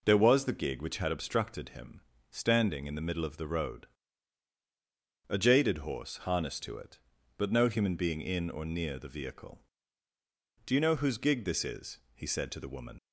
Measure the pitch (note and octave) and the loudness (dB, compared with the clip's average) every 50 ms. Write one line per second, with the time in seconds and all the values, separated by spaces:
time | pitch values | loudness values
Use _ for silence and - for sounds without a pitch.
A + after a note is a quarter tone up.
0 | _ G#2+ G#2+ G#2 G#2 A#2 C3 C#3 C3+ B2+ - - E2 C#2 C2+ B1 D2+ D#2+ - - | _ 6 6 8 8 8 8 6 4 -2 -4 -2 -2 -4 -2 -2 -4 -6 -4 -2
1 | F#2 D#2+ D#2+ C#2+ - - - A#2 G#2+ - - D#2 C#2+ - - A#1+ A#1+ A#1+ - F2 | -2 -2 -2 -2 -6 -2 0 0 0 0 -6 -10 -10 -10 -12 -14 -14 -14 -18 -20
2 | - _ _ _ _ _ - - - A2+ A#2 A#2 A2+ G2+ D#2 C#2 C#2 D2 D2 D2+ | -20 _ _ _ _ _ -14 -4 2 4 4 4 4 2 0 -2 -4 -4 -4 -4
3 | D#2+ E2+ E2+ E2 E2 D2+ D2+ D#2 D#2+ D2+ E2 E2 D2+ B1+ A1+ - - _ _ _ | -2 -2 -2 -2 -2 -4 -4 -6 -4 -2 0 0 0 -2 -6 -10 -16 _ _ _
4 | _ _ _ _ _ _ _ _ _ _ _ _ _ _ _ _ _ _ _ _ | _ _ _ _ _ _ _ _ _ _ _ _ _ _ _ _ _ _ _ _
5 | _ _ _ _ _ - F#2+ G2+ F#2 A#2 B2+ C#3+ C#3 A#2 F2 D2 C#2+ D#2 C2+ A#1+ | _ _ _ _ _ -4 -2 4 6 6 6 6 6 4 0 0 -2 -6 -6 -6
6 | A#1+ - - - - F#2+ F2+ F2 D#2+ C#2 - - - - A1 G#1+ G1+ - - _ | -6 -10 -12 -8 -2 0 0 0 0 -2 -6 -8 -10 -10 -10 -10 -12 -16 -20 _
7 | _ _ _ _ _ _ _ - G2+ G2 G#2+ A#2+ A#2+ B2 A2 A2+ G#2 F#2+ F2+ D#2+ | _ _ _ _ _ _ _ -2 -2 2 4 4 4 4 4 2 2 2 2 2
8 | F2+ E2 D#2 D2+ - E2 F#2 F2+ E2+ E2+ - D2+ D#2+ D#2+ E2 E2+ E2 D2+ C#2 C2 | 0 0 0 -2 -2 -2 -2 -2 -2 -4 -4 -6 -6 -4 -2 -2 -2 -4 -4 -6
9 | B1+ C#2 C2+ D2+ C2+ B1+ - - - - - - _ _ _ _ _ _ _ _ | -10 -10 -8 -8 -8 -8 -10 -12 -16 -16 -16 -20 _ _ _ _ _ _ _ _
10 | _ _ _ _ _ _ _ _ _ _ _ _ _ - B2 C#3+ D#3 D#3+ D#3+ B2+ | _ _ _ _ _ _ _ _ _ _ _ _ _ 0 2 4 4 4 2 2
11 | C#3+ C#3 A#2+ G#2 - D3 D3 B2 G2+ F2+ D#2+ - - C2+ A1+ - - - - - | 2 0 0 2 2 2 2 2 0 -2 -2 -2 -2 -4 -6 -8 -10 -14 -16 -16
12 | _ _ _ _ - - - D#2+ C#2+ - - D2+ C2+ C2 C2 C2 B1+ A#1 A1 - | _ _ _ _ -6 -4 -2 -2 -2 -4 -6 -8 -8 -8 -8 -8 -10 -12 -14 -16
13 | _ _ | _ _